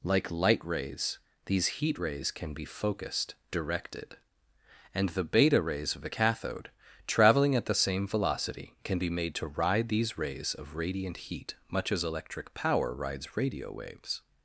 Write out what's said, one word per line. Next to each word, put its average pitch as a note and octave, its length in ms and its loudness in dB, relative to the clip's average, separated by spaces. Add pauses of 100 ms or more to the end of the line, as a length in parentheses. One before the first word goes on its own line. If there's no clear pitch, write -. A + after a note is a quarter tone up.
"Like F#2+ 280 2
light F2 340 2
rays, D2+ 540 -4 (260)
these - 340 0
heat D3+ 200 -2
rays D2+ 340 -4
can D#2+ 220 -6
be D2 120 -6
focused, - 720 -4 (160)
directed; - 680 -4 (760)
and F#2+ 140 2
the F2 160 0
beta B2+ 360 6
rays D2+ 360 -2
of D2 60 -12
the - 80 -8
cathode, A2 640 0 (360)
traveling C3 500 8
at A2+ 80 0
the G#2 100 0
same G2 320 2
velocity, - 800 -2
can F#2+ 140 0
be F2 120 0
made E2+ 260 -2
to D#2+ 120 -4
ride F2+ 400 2
these A2 300 0
rays - 360 -4
of D2 220 -10
radiant F2+ 560 -4
heat D2 240 -8 (140)
much F#2+ 220 0
as F2 120 0
electric - 500 -6
power D#2+ 400 0
rides C#2 440 -6
radio C#2+ 340 -2
waves. - 480 -10 (240)